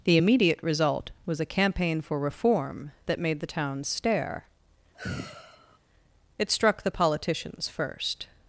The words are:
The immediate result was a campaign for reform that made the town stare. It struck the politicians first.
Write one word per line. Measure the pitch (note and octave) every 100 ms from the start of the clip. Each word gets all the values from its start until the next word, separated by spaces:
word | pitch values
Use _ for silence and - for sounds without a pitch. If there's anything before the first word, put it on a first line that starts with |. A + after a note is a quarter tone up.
The | -
immediate | E3 F3+ B3+ F3+ -
result | E3 D3+ D3+ C#3 - -
was | - D#3
a |
campaign | D#3 - G3 F#3 F3 D#3+
for | - D3
reform | C#3+ - A#3 G#3 C3+ - C#3+ - -
that | E3
made | E3 D3+
the |
town | E3 - C#3+ C3+
stare. | C#3+ - A3+ G3 - E2+ - _ _ _ _ - - - - - - - - _ _ _ _ _ _ -
It | G#3+
struck | - A3 G3+
the | F#3+
politicians | - E3 D3+ - D#3 - - -
first. | - C#3+ - - - - _